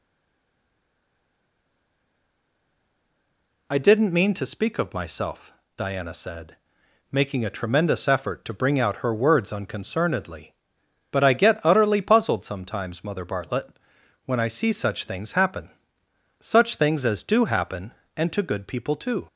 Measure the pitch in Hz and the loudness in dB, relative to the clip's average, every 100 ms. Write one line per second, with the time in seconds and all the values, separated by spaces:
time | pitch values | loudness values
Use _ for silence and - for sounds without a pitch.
0 | _ _ _ _ _ _ _ _ _ _ | _ _ _ _ _ _ _ _ _ _
1 | _ _ _ _ _ _ _ _ _ _ | _ _ _ _ _ _ _ _ _ _
2 | _ _ _ _ _ _ _ _ _ _ | _ _ _ _ _ _ _ _ _ _
3 | _ _ _ _ _ _ _ 143 196 214 | _ _ _ _ _ _ _ 2 6 6
4 | 214 170 196 - 127 - 226 220 98 92 | 4 2 2 0 -4 -2 -4 -2 -4 -4
5 | 87 - 95 - - _ _ - 98 95 | -6 -4 -6 -6 -18 _ _ -8 -6 -6
6 | 82 82 92 85 80 - _ _ _ _ | -8 -8 -10 -10 -14 -20 _ _ _ _
7 | _ 135 139 135 110 - 110 135 170 120 | _ -2 0 -2 -4 -4 0 2 2 0
8 | - 135 104 85 - 101 131 143 113 - | 2 0 0 -8 -10 -2 0 2 0 -2
9 | 120 110 135 151 98 104 101 104 98 165 | -4 0 2 2 0 -8 -8 -10 -6 -2
10 | 170 123 90 80 80 _ _ _ _ _ | -2 -2 -6 -16 -18 _ _ _ _ _
11 | _ 143 139 120 202 208 160 196 208 208 | _ 2 4 6 4 4 4 4 4 0
12 | - 220 180 110 - 98 90 107 95 87 | 4 4 4 -2 -4 -10 -6 -6 -6 -8
13 | 104 95 90 95 87 123 - _ _ _ | -8 -8 -6 -6 -4 -6 -6 _ _ _
14 | _ _ - 123 113 - 226 214 117 98 | _ _ -4 -2 0 0 -2 0 -2 -2
15 | - 95 104 - 190 95 80 _ _ _ | -8 -6 -4 0 0 -2 -12 _ _ _
16 | _ _ _ _ - 220 226 - 151 156 | _ _ _ _ 2 4 4 2 2 2
17 | 123 104 - 226 196 107 90 90 104 _ | 0 0 0 2 2 0 -2 -6 -10 _
18 | _ - 165 - 180 101 98 123 - 147 | _ -4 -2 -2 -2 -4 -4 -6 -4 -4
19 | - 220 85 | -2 -6 -6